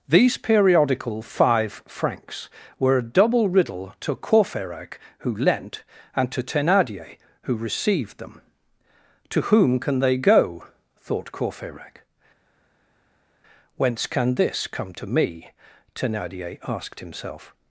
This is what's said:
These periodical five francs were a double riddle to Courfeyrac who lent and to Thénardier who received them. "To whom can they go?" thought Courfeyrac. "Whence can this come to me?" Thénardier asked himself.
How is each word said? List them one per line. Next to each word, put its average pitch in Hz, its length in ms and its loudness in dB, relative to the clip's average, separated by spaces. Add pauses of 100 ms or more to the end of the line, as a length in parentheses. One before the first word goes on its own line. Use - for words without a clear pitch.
These 233 300 4
periodical 151 840 2
five 113 640 0
francs - 640 -8 (300)
were 131 180 4
a 117 120 -2
double 226 400 4
riddle 107 500 0
to - 160 -4
Courfeyrac 92 840 0 (220)
who 117 160 -2
lent 127 480 -2 (320)
and 127 160 0
to 123 100 -4
Thénardier 147 760 -2 (260)
who 123 140 -2
received 113 640 -4
them. - 220 -16 (880)
"To - 140 -2
whom 139 360 4
can 135 200 -2
they 131 180 2
go?" 131 500 2 (320)
thought - 340 -6
Courfeyrac. - 680 -10 (1700)
"Whence 127 320 -2
can 127 280 0
this - 320 -2
come 95 260 -10
to - 120 -12
me?" 104 460 -2 (440)
Thénardier 92 720 -6
asked - 340 -8
himself. 82 520 -12 (160)